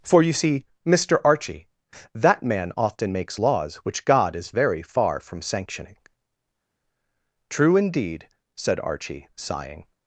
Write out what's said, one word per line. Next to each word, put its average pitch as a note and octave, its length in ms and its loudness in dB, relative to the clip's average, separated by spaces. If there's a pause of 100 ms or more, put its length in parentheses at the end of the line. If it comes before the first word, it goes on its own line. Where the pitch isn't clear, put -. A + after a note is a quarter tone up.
For, E3+ 200 6
you E3 100 2
see, D3 320 0 (180)
Mister E3+ 400 2
Archie, D3 440 0 (480)
that D#3 260 4
man F#2+ 340 -2
often G#2 380 -2
makes F#2 260 -6
laws G2+ 460 0
which - 220 -8
God A#2 320 4
is F2 120 -10
very G#2+ 320 -2
far F2 380 -2
from F2 220 -14
sanctioning."" - 560 -8 (1500)
True, D#3+ 260 2
indeed," D3+ 540 -2 (260)
said - 240 -2
Archie, D2 560 -8
sighing. D2 500 -10 (220)